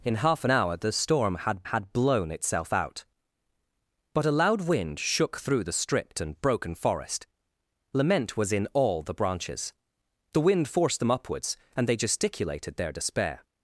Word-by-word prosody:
In 120 -2 0
half 160 +5 +2
an 125 - +4
hour 90 -10 +3
the 110 +1 -2
storm 105 - +2
had 100 -3 -4
had 100 -4 -4
blown 120 - +2
itself 80 - -2
out. - - -1 1.1
But 155 - +2
a 155 - +3
loud 190 +7 +4
wind 95 - -1
shook - - +1
through - - 0
the - - -1
stripped - - -1
and 75 - -7
broken 85 - 0
forest; 85 - -2 0.7
lament 155 +9 +2
was 105 -3 0
in 105 -1 +1
all 135 - +2
the 75 - -9
branches, 95 -2 -3 0.6
the 155 - +3
wind 180 -4 +5
forced 170 +3 +1
them 120 0 +2
upwards 125 0 -2 0.2
and 125 -2 +2
they 120 -1 +3
gesticulated - - -1
their - - -3
despair. - - -2
120 Hz, 165 wpm, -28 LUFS, 95-155 Hz, 1.1 s, wind